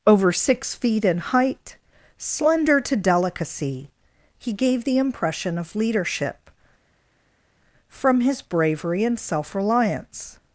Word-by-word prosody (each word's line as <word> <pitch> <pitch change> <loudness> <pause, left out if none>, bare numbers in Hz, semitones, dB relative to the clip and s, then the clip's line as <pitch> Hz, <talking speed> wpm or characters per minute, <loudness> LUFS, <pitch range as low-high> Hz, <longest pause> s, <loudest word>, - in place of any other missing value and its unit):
Over 195 -4 +7
six 255 +8 +1
feet 220 -3 0
in 175 -2 +2
height, 255 +7 0 0.4
slender 305 -2 +3
to 270 +2 -1
delicacy, 170 - -1 0.5
he 245 - -5
gave 255 +3 0
the 260 0 +1
impression 180 - -2
of 170 +1 -9
leadership, 215 -4 -2 1.4
from 260 -2 +2
his 260 +2 0
bravery 170 +3 -1
and 235 0 0
self 155 -2 -5
reliance. 220 +2 -1
215 Hz, 115 wpm, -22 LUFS, 175-255 Hz, 1.4 s, Over